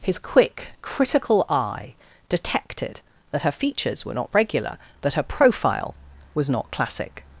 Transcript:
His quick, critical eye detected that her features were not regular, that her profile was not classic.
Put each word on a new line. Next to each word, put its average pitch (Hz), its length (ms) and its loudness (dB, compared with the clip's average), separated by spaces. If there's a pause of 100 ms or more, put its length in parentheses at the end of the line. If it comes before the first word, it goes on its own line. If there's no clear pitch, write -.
His - 180 -2
quick, - 640 2
critical - 680 2
eye 123 440 -2 (360)
detected - 720 -2 (300)
that 143 120 -2
her 151 80 2
features - 540 -4
were - 80 -6
not 120 200 -4
regular, 202 440 0 (240)
that 143 120 0
her 147 100 -2
profile - 720 2 (380)
was 143 160 0
not 123 220 -2
classic. - 520 -4 (160)